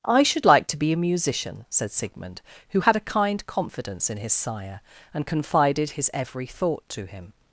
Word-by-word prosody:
"I 260 +4 +6
should 305 +1 +1
like - - +8
to 155 - -2
be 150 +1 0
a 160 - 0
musician," 175 -5 -2
said - - +1
Sigmund, 90 +1 -7 0.3
who 195 - +2
had 225 +4 +5
a 215 - -1
kind 205 -1 -1
confidence 100 - -4
in 110 -2 -7
his 110 0 0
sire, 100 -2 -4 0.3
and 150 -1 -5
confided 150 -1 +1
his 145 -3 0
every 130 -1 -6
thought 160 +5 -4
to 105 - -8
him. 95 +1 -17
145 Hz, 190 wpm, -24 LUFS, 110-180 Hz, 0.3 s, like